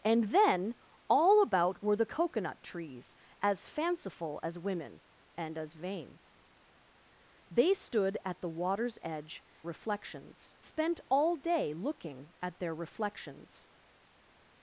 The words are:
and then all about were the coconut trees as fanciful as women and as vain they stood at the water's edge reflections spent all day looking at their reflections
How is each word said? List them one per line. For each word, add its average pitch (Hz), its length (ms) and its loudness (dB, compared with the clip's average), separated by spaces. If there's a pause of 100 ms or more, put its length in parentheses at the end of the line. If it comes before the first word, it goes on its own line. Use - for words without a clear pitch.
and 226 220 6
then 220 500 4 (340)
all 349 320 8
about 190 400 2
were 208 140 2
the 220 100 2
coconut 208 580 -2
trees 156 520 -10 (260)
as 202 260 2
fanciful 302 760 -4
as 170 140 -4
women 165 440 -4 (360)
and 160 200 -6
as 156 160 -6
vain 165 460 -8 (1300)
they 277 240 4
stood 196 500 0
at 180 180 -6
the 175 80 -4
water's 190 520 -2
edge 156 420 -8 (180)
reflections - 1000 -8
spent 320 400 -2 (100)
all 302 240 4
day 277 380 0
looking 160 680 -6
at 180 180 -6
their 165 160 -4
reflections - 920 -8 (960)